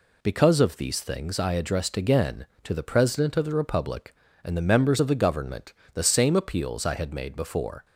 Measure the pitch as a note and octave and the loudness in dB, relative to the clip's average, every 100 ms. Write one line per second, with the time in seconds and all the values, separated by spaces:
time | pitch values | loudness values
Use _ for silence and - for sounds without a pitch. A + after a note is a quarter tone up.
0 | _ _ G#2 - D3+ D#3 A2 - C2+ - | _ _ -4 4 6 6 2 2 -6 -6
1 | - C2 D#2 - F#2 F2 E2 F#2+ - - | -6 -6 -6 -2 -2 -2 0 -2 -2 -2
2 | F#2+ C3+ D2+ - - _ - D#2+ - A#2 | 2 2 2 -4 -16 _ -6 -6 0 2
3 | B2+ - D3+ D#3+ D3+ D3+ D3 - C#2+ A#1+ | 2 2 -2 -2 -2 -4 -2 -2 -2 -8
4 | - _ _ _ F2 E2+ E2+ A#2 C3+ C#3 | -12 _ _ _ -6 -2 4 4 4 2
5 | C#3 C3+ G2 D2+ C2 B1 - _ _ - | 2 2 0 0 -8 -10 -14 _ _ -4
6 | F2 - B2+ F#3 F#3+ F2+ C2+ A#1 - - | 0 2 4 2 0 -4 -4 -4 -4 -4
7 | D2+ C#2+ C2 C2 D#2+ - A#1 - _ | -6 -6 -10 -8 -6 -6 -6 -12 _